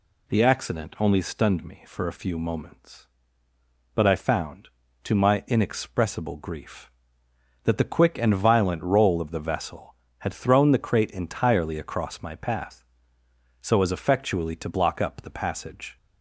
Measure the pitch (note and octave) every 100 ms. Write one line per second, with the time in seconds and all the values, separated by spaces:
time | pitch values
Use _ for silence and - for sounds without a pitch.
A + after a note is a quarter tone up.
0 | _ _ _ G#2 A#2+ C3 - D#2+ D#2+ -
1 | G#2+ G2 F2 - A2 F2+ E2+ - - -
2 | F2 - F#2+ E2 E2 D#2+ D2 - - -
3 | _ _ _ _ _ _ _ _ _ -
4 | G2+ F#2 - A2 D2+ E2+ - _ _ _
5 | - G#2 G2 G#2 - A#2 G#2 - - -
6 | A2+ - D#2+ D2+ - D#2+ - - - _
7 | _ _ _ _ _ _ - A2 - -
8 | E3+ - A2+ G2 G#2+ A#2 F#2+ E2 F2+ G2+
9 | G#2 E2+ D#2+ D#2+ D#2 D#2 - - - _
10 | _ _ G2+ - B2 B2+ D3 C3+ - A#2
11 | G#2+ F#2+ F2 - B2 G#2 D#2+ D#2 D2+ F#2
12 | D#2 - E2+ E2 - G#2+ - - _ _
13 | _ _ _ _ _ _ - G#2 F#2 F2+
14 | - C3 - F#2+ E2 D#2+ G2 F#2 F2 -
15 | F2 - - - F#2 - - - - -
16 | _ _